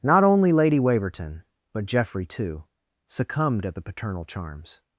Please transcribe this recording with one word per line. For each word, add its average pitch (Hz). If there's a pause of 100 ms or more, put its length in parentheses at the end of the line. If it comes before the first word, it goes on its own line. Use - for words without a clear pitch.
Not 170
only 196
Lady 156
Waverton, 95 (300)
but 107
Geoffrey 104
too, 80 (440)
succumbed 127
at 90
the 90
paternal 95
charms. 80 (200)